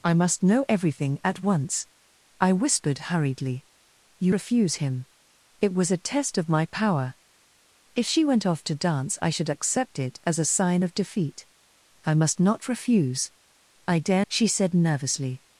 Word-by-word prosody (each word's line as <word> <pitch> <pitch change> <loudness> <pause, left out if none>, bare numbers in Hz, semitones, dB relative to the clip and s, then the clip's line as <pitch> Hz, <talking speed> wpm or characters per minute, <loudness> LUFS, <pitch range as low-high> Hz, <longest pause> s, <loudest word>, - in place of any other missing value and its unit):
"I 170 - +3
must 175 +2 +3
know 220 +9 +4
everything 150 -8 0
at 185 0 -2
once," 180 -7 0 0.5
I 185 0 +5
whispered 185 - +2
hurriedly. 135 -5 -3 0.5
"You 185 +1 +2
refuse 210 -4 +1
him." 130 -4 -4 0.5
It 205 -2 +2
was 185 0 +1
a 185 - +3
test 265 - -2
of 180 -3 -1
my 160 0 +2
power. 170 -10 -1 0.8
If 240 -2 0
she 325 -1 +3
went 245 -8 +2
off 170 -5 -1
to 160 - -2
dance 145 -3 -1
I 165 - +2
should 160 0 -2
accept 170 - -1
it 130 -1 -6
as 170 -1 0
a 160 - 0
sign 180 +1 +3
of 180 -2 -3
defeat. 185 -6 -4 0.6
"I 155 - +1
must 155 +2 +3
not 210 +8 +2
refuse. 210 - 0 0.6
I 175 -2 +3
dare," 190 +6 +2
she 225 -3 +2
said 190 -1 +1
nervously. 140 -6 0
175 Hz, 165 wpm, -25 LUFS, 150-200 Hz, 0.8 s, I